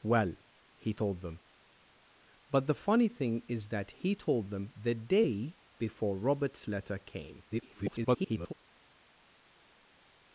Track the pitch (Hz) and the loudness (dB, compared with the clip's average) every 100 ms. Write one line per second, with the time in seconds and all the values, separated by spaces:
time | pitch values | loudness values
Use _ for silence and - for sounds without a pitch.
0 | 107 117 98 - - - - - 110 101 | 4 4 4 -2 -16 -20 -20 -6 -4 0
1 | 104 90 87 82 - - - - - - | 0 0 -6 -10 -16 -20 -20 -20 -20 -20
2 | - - - - - 139 135 143 - 226 | -20 -20 -20 -20 0 2 2 0 4 4
3 | 226 - 123 113 - 117 107 107 98 - | 4 2 0 0 -2 -6 -2 -4 -4 -2
4 | 180 202 - 127 101 98 101 - 117 117 | -2 0 2 2 0 -6 -6 -4 -2 -2
5 | 113 196 175 101 135 - - - 110 - | 2 4 4 0 -4 -8 -20 -6 -6 -2
6 | 107 95 117 143 143 - - 101 - 95 | -2 0 0 0 -2 -4 -4 -6 -4 -8
7 | - 95 69 - - 110 - - - - | -6 -10 -10 -16 -8 -8 -8 -8 -6 -2
8 | 117 123 190 107 87 - - - - - | 2 2 2 -2 -4 -10 -14 -20 -20 -20
9 | - - - - - - - - - - | -20 -20 -20 -20 -20 -20 -20 -20 -20 -20
10 | - - - | -20 -20 -20